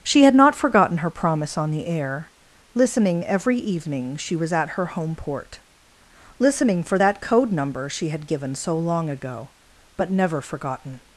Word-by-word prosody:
She 290 -2 +6
had 275 0 +9
not 275 +2 +8
forgotten 210 - +4
her 170 0 -3
promise 155 -3 -2
on 155 -1 -1
the 155 +2 -5
air 150 -2 -5 0.4
listening 230 -8 +2
every 220 +6 +1
evening 150 - -5
she 155 - -6
was 165 0 -2
at 160 -3 +1
her 185 - -3
home 160 -1 -6
port, 145 -3 -9 0.8
listening 265 - +3
for 190 +4 -1
that 200 +1 +3
code 235 +2 +2
number 140 -4 -3
she 165 +3 -4
had 155 -1 -8
given 140 -4 -5
so 160 +4 -3
long 165 -1 -2
ago, 130 -4 -9 0.5
but - - -3
never 185 -6 0
forgotten. 135 -2 -9
165 Hz, 170 wpm, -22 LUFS, 150-195 Hz, 0.8 s, had